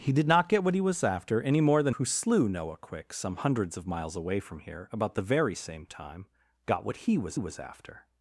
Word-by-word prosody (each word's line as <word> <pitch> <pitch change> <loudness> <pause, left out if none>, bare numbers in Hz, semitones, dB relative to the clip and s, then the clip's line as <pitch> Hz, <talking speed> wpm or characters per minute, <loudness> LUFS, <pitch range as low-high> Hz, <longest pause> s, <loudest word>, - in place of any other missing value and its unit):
He 140 - 0
did 150 +3 +3
not 175 +2 +6
get 210 -2 +4
what 185 0 +2
he 190 - +1
was 190 -2 0
after 100 +5 0
any 145 +3 +3
more 150 0 +5
than 140 -3 +2
who 130 - -2
slew 230 - +3
Noah 80 -5 -5
Quick, - - -14
some 90 -1 -5
hundreds 110 - -1
of 90 +1 -11
miles 85 -1 -6
away 90 +4 -3
from 90 -5 -10
here, 85 +4 -14
about 110 -2 -3
the 105 - -2
very 140 +10 +1
same 80 -2 -11
time, 80 +4 -15 0.4
got - - 0
what - - -8
he - - +5
was - - -4
was - - -6
after. - - -16
105 Hz, 240 wpm, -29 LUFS, -, 0.4 s, not